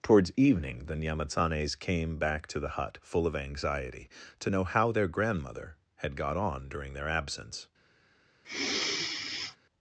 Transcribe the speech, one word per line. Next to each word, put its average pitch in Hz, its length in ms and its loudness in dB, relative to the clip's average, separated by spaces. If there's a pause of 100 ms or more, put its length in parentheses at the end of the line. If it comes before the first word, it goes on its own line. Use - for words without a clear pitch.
Towards 98 320 8
evening 76 500 4
the 80 100 -4
nyamatsanes 78 800 0
came 82 400 -2
back 76 300 -2
to - 120 -6
the 71 160 -6
hut 64 260 -6
full 82 260 0
of 76 80 0
anxiety 71 720 -6 (300)
to - 100 -2
know 95 160 2
how 113 280 2
their 107 160 2
grandmother 80 680 -2 (200)
had 71 200 -6
got 76 220 -2
on 69 320 -2
during 69 240 -8
their 71 140 -6
absence. 78 600 -6 (2250)